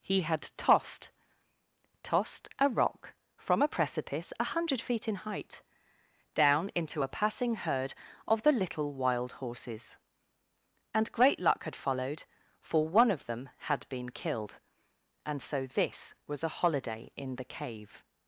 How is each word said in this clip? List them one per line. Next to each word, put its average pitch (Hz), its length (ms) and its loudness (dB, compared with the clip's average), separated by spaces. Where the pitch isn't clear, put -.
He 190 180 2
had 160 360 -2
tossed - 540 2
tossed - 560 0
a 277 100 4
rock - 460 0
from 190 240 2
a 294 60 4
precipice - 720 -2
a 240 60 0
hundred 320 260 0
feet 240 260 -2
in 214 80 -2
height - 460 -8
down 151 400 4
into 156 300 -2
a 139 80 2
passing 226 460 0
herd 139 400 -2
of 220 180 2
the 294 100 6
little 156 420 0
wild 127 380 0
horses, 117 640 -8
and 220 160 2
great 254 300 4
luck 175 240 2
had 151 100 -6
followed, 131 480 -2
for 156 260 2
one 220 240 4
of 156 160 -2
them 120 220 -6
had - 300 -2
been 123 200 -6
killed, 120 520 -4
and 147 180 -4
so 135 240 -2
this - 480 -2
was 147 160 -4
a - 180 -2
holiday 123 540 0
in 131 180 -6
the 123 100 -8
cave. 113 600 -10